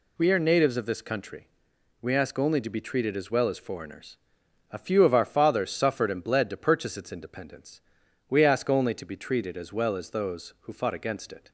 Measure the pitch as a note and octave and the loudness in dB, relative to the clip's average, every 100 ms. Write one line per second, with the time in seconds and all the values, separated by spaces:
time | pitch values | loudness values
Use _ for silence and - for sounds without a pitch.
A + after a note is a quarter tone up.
0 | _ - E3+ F#3+ D#3+ E3+ D3+ A#2+ G#2+ A2 | _ -2 2 2 4 4 4 2 -4 -6
1 | - A2 - - _ _ _ _ _ _ | -4 -6 -6 -16 _ _ _ _ _ _
2 | A#2+ C3+ C3+ - C#3+ D3+ A2 G#2+ - C3 | -2 0 0 0 0 0 -4 -8 -4 -2
3 | A2 G2 F2+ A#2 A#2 F2+ - F2+ D#2 D2 | -2 -4 -4 0 0 -4 -10 -10 -10 -16
4 | - - _ _ _ _ _ G#2+ - F#3+ | -20 -20 _ _ _ _ _ -12 2 6
5 | E3+ A#2+ G#2+ C#3+ D3+ A#2 F#2 - C#3 - | 8 6 4 4 4 2 -2 0 0 2
6 | A2 F2+ E2+ C3 A2 G2 - E3 A2+ - | -2 -2 0 0 0 -2 2 2 0 -8
7 | - F2+ D#2 - E2+ - - - _ _ | -10 -12 -12 -16 -16 -18 -20 -20 _ _
8 | _ _ _ C#3 D3+ C3 - C3+ B2 A2 | _ _ _ 4 4 2 2 0 0 -4
9 | F2+ F#2+ - B2+ F2+ F2 F2 G#2 A#2 F#2+ | -10 -12 -4 -2 -2 -8 -8 -2 -2 -2
10 | E2 G#2+ G2+ E2+ - _ - - B2 F2 | -4 -4 -4 -6 -12 _ -16 -4 -4 -2
11 | A2+ G#2 - - - | -6 -6 -8 -16 -18